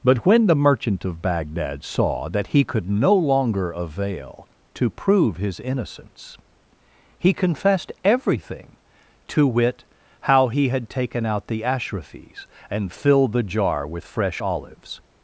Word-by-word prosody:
But 130 -1 +3
when 220 +3 +6
the 170 - +6
merchant 140 - +2
of 85 -3 -5
Baghdad 80 -5 -4
saw 75 - -2
that 100 +4 -2
he 145 - +4
could 110 -8 -4
no 110 - +4
longer 135 - +1
avail 85 -2 -7 0.3
to 125 - 0
prove 180 - +2
his 95 -2 -4
innocence, 130 -1 -8 0.8
he 185 +2 +4
confessed 185 +1 0
everything; 240 +6 0 0.5
to 150 -3 +3
wit, 120 -1 +1 0.4
how 130 -2 +5
he 140 +2 +1
had 125 -3 -3
taken 120 -2 -3
out 105 -3 -3
the 110 -1 -4
Ashrafis 120 - -6 0.2
and 100 -3 -4
filled 135 -5 +3
the 120 -1 +1
jar 80 -6 -1
with 85 +3 -9
fresh - - -3
olives. - - -6
120 Hz, 140 wpm, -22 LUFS, 95-140 Hz, 0.8 s, when